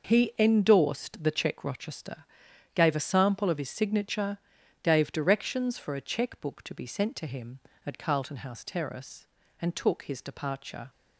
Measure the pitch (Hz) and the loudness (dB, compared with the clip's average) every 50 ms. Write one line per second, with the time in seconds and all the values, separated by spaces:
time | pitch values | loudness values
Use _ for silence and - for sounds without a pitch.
0 | - - 226 240 247 240 - - 220 220 220 214 190 220 214 190 151 - - - | 2 4 4 4 4 2 2 2 4 6 6 4 8 8 8 8 6 2 0 -6
1 | - - - - 151 151 - - - 151 - - - 143 131 - - - - - | -10 -14 -14 -2 -2 0 0 0 -2 -2 -4 -4 -6 -8 -8 -6 -10 -12 -12 -12
2 | - - - - - _ _ _ - - - - _ _ _ - 165 165 147 151 | -12 -12 -14 -14 -16 _ _ _ -20 -20 -20 -20 _ _ _ 4 4 4 4 0
3 | - - - 190 190 202 202 - 208 185 160 143 143 - - - 214 202 214 208 | -4 0 2 4 4 4 2 0 0 0 0 -2 -4 -8 -2 -4 -2 0 0 -2
4 | 202 - - 214 202 202 202 - _ _ _ _ _ _ _ _ - 165 160 156 | -2 -2 -4 -4 -4 -4 -6 -10 _ _ _ _ _ _ _ _ 2 4 4 4
5 | 151 - - 165 147 170 208 208 - - - 254 254 247 233 - - - 143 139 | 4 2 -2 0 4 4 2 2 2 -6 -4 -2 -2 -2 -4 -4 -6 -6 -6 -6
6 | _ - - - - - - _ - 143 - - _ - 131 - 127 120 - - | _ -6 -4 -4 -4 -4 -6 _ -8 -8 -8 -8 _ -14 -10 -10 -10 -8 -2 -2
7 | 202 220 285 - 170 131 117 131 117 117 127 135 _ - _ _ _ 151 - - | -2 -2 -2 -8 -8 -8 -8 -8 -10 -12 -14 -16 _ -20 _ _ _ -10 -10 -6
8 | - - 147 139 131 - 147 120 - 131 120 - - - - 180 156 - - 123 | -2 0 0 0 0 -4 -8 -10 -8 -10 -12 -12 -14 -6 -4 -4 -4 -4 -6 -10
9 | 135 - - - _ _ _ _ _ _ _ _ - 170 - - - 214 170 - | -12 -14 -18 -20 _ _ _ _ _ _ _ _ -4 -4 -4 2 2 0 0 0
10 | - - 139 - _ - - - - 139 135 - - - - 123 117 - _ _ | -6 -8 -8 -8 _ -14 -12 -8 -6 -6 -6 -6 -10 -12 -12 -12 -12 -14 _ _
11 | _ _ _ | _ _ _